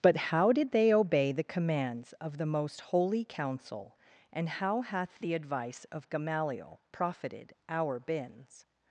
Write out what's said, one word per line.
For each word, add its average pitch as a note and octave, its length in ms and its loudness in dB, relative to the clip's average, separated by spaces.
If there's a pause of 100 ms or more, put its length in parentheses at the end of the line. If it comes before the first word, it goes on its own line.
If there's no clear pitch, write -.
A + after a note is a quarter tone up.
But F3+ 160 8
how F3 340 4
did C4+ 200 2
they A3 200 6
obey E3 400 4
the C#3 120 -2
commands C#3 680 -2
of D3 260 -10
the D#3+ 60 -2
most D3+ 360 -2
holy F#3+ 420 2
Council, C3 760 -6 (360)
and E3 160 -2
how G3 320 -2
hath F#3 380 -4
the E3+ 160 -2
advice C#3 560 -6
of D#3 180 -12
Gamaliel D3+ 720 -4 (120)
profited - 640 -6 (160)
our D#3+ 300 -2
bins? C3 680 -8 (240)